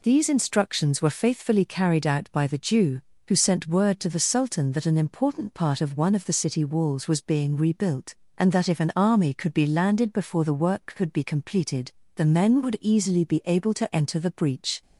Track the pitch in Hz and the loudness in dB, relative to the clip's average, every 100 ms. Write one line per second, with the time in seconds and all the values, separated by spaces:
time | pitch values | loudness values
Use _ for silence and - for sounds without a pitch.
0 | 233 277 311 277 - 214 - - 147 139 | 4 2 2 0 0 0 0 0 0 0
1 | 156 - 226 254 - 208 180 - 185 160 | -2 0 -2 -2 0 0 0 0 2 2
2 | 151 143 - 147 143 143 - 226 170 131 | 0 -2 -2 -2 -2 -2 0 2 2 -2
3 | - - - 196 - 175 156 175 202 196 | -10 -20 -2 0 2 0 0 0 0 0
4 | 180 160 - 254 262 - 135 139 160 160 | -4 -2 -2 0 -2 -2 -2 -2 0 0
5 | 156 - 277 302 208 - 160 139 147 139 | 0 0 -2 -2 -10 -2 -2 0 -2 0
6 | 170 208 - - 160 165 147 160 156 135 | 0 0 -2 -4 -2 -2 -2 -2 -2 -2
7 | - 151 - 151 143 147 160 165 196 131 | -2 -4 0 -2 0 0 0 0 -2 -2
8 | - - - - 185 180 175 165 160 - | -8 -20 -20 0 2 4 0 0 0 2
9 | 208 226 156 135 165 156 147 156 190 208 | 2 4 2 0 -2 0 2 2 2 2
10 | 233 214 - 170 156 143 170 196 - - | 0 -2 -2 -2 0 0 0 -2 -8 -4
11 | 175 156 139 147 - 196 151 135 127 - | -2 -2 -2 -4 -2 -2 -2 -4 -6 -14
12 | - - 156 165 208 262 254 220 208 220 | -16 0 2 4 4 2 0 -4 0 0
13 | 196 175 165 156 - 175 214 214 226 160 | 2 0 0 -2 0 0 0 -2 -2 -2
14 | 143 170 180 - 156 131 - - _ | -2 -2 -4 -2 -2 -2 -6 -8 _